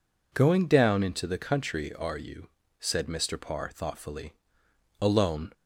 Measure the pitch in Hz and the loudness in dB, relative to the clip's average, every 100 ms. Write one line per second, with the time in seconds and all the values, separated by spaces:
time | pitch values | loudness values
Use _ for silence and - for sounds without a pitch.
0 | _ _ _ - 139 185 165 147 117 101 | _ _ _ 2 4 4 4 6 6 4
1 | 95 - 85 90 - 143 139 80 73 - | 0 -2 -6 -6 -2 -2 0 -6 -6 -6
2 | 82 76 - - - _ _ _ - 87 | -6 -6 -10 -14 -18 _ _ _ -4 -2
3 | 78 82 - 80 - 76 - - 80 - | -2 -4 -4 -6 -6 -8 -8 -6 -8 -6
4 | - 73 80 _ _ _ _ _ _ _ | -10 -10 -12 _ _ _ _ _ _ _
5 | 104 104 92 76 80 _ | 4 4 2 -2 -8 _